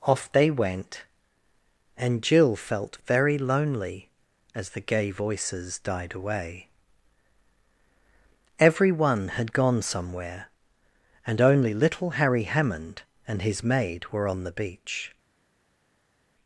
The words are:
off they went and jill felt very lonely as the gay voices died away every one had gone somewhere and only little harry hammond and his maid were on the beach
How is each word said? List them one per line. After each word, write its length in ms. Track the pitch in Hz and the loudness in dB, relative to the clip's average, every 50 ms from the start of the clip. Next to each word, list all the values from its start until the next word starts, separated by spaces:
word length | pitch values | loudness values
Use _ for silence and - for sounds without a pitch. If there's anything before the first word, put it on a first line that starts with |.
| - | 2
off 280 | - 131 - - - | 2 0 0 0 2
they 180 | - 139 147 160 | 4 4 4 4
went 540 | 151 127 107 92 92 95 95 _ - - - _ _ _ _ _ _ _ _ _ _ _ _ _ _ _ _ _ _ | 2 0 0 0 -2 -6 -8 _ -16 -18 -18 _ _ _ _ _ _ _ _ _ _ _ _ _ _ _ _ _ _
and 280 | - 123 123 120 113 - | -4 -2 0 0 0 2
jill 320 | - 156 165 160 127 107 | 4 6 6 8 6 4
felt 420 | - - - 120 101 104 - - - _ | -2 -4 -4 -4 -4 -4 -8 -12 -18 _
very 320 | - 123 127 139 147 147 | 0 2 2 4 2 0
lonely 720 | 143 135 127 131 143 151 151 139 110 95 90 90 95 - _ _ _ _ _ _ _ _ _ - | 0 0 0 0 0 0 0 -2 -4 -4 -6 -8 -12 -16 _ _ _ _ _ _ _ _ _ -10
as 140 | 117 95 - | -10 -10 -8
the 120 | - 113 | -10 -10
gay 300 | - - 117 107 104 101 | -2 0 0 0 0 -2
voices 680 | 92 - 104 107 107 95 - - - 90 87 90 - - | -4 -4 -4 -4 -2 -4 -4 -6 -6 -8 -8 -8 -10 -8
died 340 | _ 101 92 90 87 85 - | _ -6 -4 -4 -6 -10 -10
away 560 | 92 92 104 107 101 85 82 87 90 - _ _ _ _ _ _ _ _ _ _ _ _ _ _ _ _ _ _ _ _ _ _ _ _ _ _ _ _ _ _ _ _ _ _ _ _ _ _ - | -8 -6 -4 -4 -4 -6 -8 -12 -16 -20 _ _ _ _ _ _ _ _ _ _ _ _ _ _ _ _ _ _ _ _ _ _ _ _ _ _ _ _ _ _ _ _ _ _ _ _ _ _ 6
every 320 | 156 165 160 - 196 190 | 6 6 6 6 2 2
one 380 | 175 156 156 143 123 104 95 92 | 2 2 2 2 2 0 -2 -4
had 240 | - - 117 110 - | -4 -4 -4 -2 0
gone 280 | 139 131 131 127 113 | 2 2 2 2 0
somewhere 680 | 101 - - 95 87 90 87 90 90 85 90 95 - - _ _ _ _ _ _ _ _ _ _ _ _ _ _ _ | -2 -4 -6 -6 -6 -6 -8 -8 -8 -10 -12 -14 -16 -18 _ _ _ _ _ _ _ _ _ _ _ _ _ _ _
and 140 | - 110 110 | -4 2 4
only 340 | 123 131 143 143 127 113 104 | 6 6 6 6 4 2 2
little 380 | 107 139 165 - - 185 175 | 2 2 0 0 -2 -6 -4
harry 320 | - 139 147 131 127 120 107 | 0 0 2 2 2 0 0
hammond 600 | 87 - 151 151 120 87 78 80 82 92 - - _ _ _ _ | 0 0 0 0 0 -2 -4 -8 -12 -14 -16 -18 _ _ _ _
and 140 | - 110 98 | -6 -6 -2
his 220 | 90 110 98 - | -2 -2 -2 0
maid 500 | - 117 127 131 113 87 85 87 - - | 0 0 0 0 0 -2 -6 -8 -10 -8
were 160 | - 104 101 101 | -4 -2 -2 -2
on 160 | 92 92 90 | -2 -4 -6
the 80 | 87 | -8
beach 600 | 82 - 107 92 90 _ _ - - - - - - _ _ _ _ _ _ _ _ _ _ _ _ _ _ _ _ _ _ _ _ _ _ _ _ _ _ | -6 -6 -6 -8 -8 _ _ -10 -10 -10 -10 -14 -18 _ _ _ _ _ _ _ _ _ _ _ _ _ _ _ _ _ _ _ _ _ _ _ _ _ _